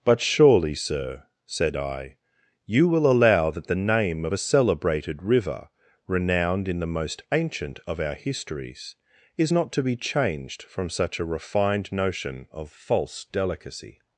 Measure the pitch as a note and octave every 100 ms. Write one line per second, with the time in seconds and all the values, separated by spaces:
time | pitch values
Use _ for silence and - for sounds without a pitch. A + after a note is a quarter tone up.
0 | - A#2+ - - D3+ G#2+ D#2 D2 - D2
1 | C2 C2+ _ _ _ - D#2+ C#2+ C#2 C2+
2 | C2+ _ _ _ _ _ - A2+ E3+ E3
3 | D3 B2+ A#2 F#2 D#2+ D#2 - F#2 G2+ A2+
4 | G2 D#2+ D#2+ F#2+ - C#3+ A#2 E2 E2+ D#2
5 | D#2 D2 F#2+ B2 F2+ B1+ - _ _ _
6 | - F#2 F2+ F2+ F2 F#2+ F#2+ F2 E2 E2
7 | D2+ - _ D3+ E3 - D2 C2 - -
8 | D#3 D2 C3+ C3+ - D2 B1+ - - -
9 | _ _ _ - D#3+ E3+ C#3+ - C3 A#2+
10 | - D3 A#2+ D2+ C2 - - - F2+ -
11 | E2+ - E2 D#2+ - G#2 G2+ G#2 F#2+ F#2+
12 | F#2+ F2+ C#2 C2 C2+ - D2+ _ - A2+
13 | C#2+ - - G2 F#2+ D#2+ C2+ - A1 -
14 | _